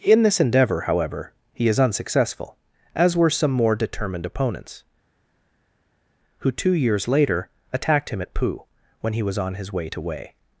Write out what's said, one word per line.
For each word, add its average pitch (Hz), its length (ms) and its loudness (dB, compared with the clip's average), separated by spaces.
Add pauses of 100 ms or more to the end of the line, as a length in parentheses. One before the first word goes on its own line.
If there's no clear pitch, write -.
In 220 200 6
this 214 160 2
endeavor, 120 420 4
however, 80 500 -2 (220)
he 117 140 0
is 110 120 2
unsuccessful, - 760 -2 (380)
as 175 200 2
were 170 140 4
some 151 220 0
more 113 240 2
determined 95 500 -4
opponents, 92 580 -6 (1600)
who 135 120 0
two 185 220 0
years 117 340 0
later 120 420 0 (220)
attacked - 380 -2
him 95 120 -6
at - 140 -8
Poo, - 300 -2 (380)
when 113 120 -4
he 113 80 -4
was 101 160 -2
on 95 160 -4
his 98 180 -10
way 87 180 -4
to - 120 -8
Wei. 80 320 -8 (260)